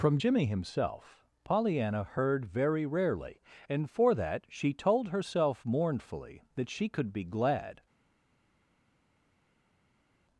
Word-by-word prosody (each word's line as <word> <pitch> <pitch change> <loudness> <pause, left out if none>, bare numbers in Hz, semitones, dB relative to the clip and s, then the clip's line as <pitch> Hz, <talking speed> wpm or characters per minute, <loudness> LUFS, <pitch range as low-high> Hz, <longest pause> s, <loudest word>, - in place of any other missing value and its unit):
From 150 -1 +5
Jimmy 240 - +4
himself 95 -6 -4 0.2
Pollyanna 145 - +1
heard 135 +3 0
very 145 - +1
rarely; 170 +3 -1 0.3
and 145 +1 -2
for 235 - +5
that - - -3
she 140 -2 -2
told 210 - +2
herself 165 - 0
mournfully 135 +1 -2
that 125 -2 -3
she 215 +1 -3
COULD 105 -2 -3
be 100 -3 -4
GLAD. 85 - -1
145 Hz, 110 wpm, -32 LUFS, 120-185 Hz, 0.3 s, From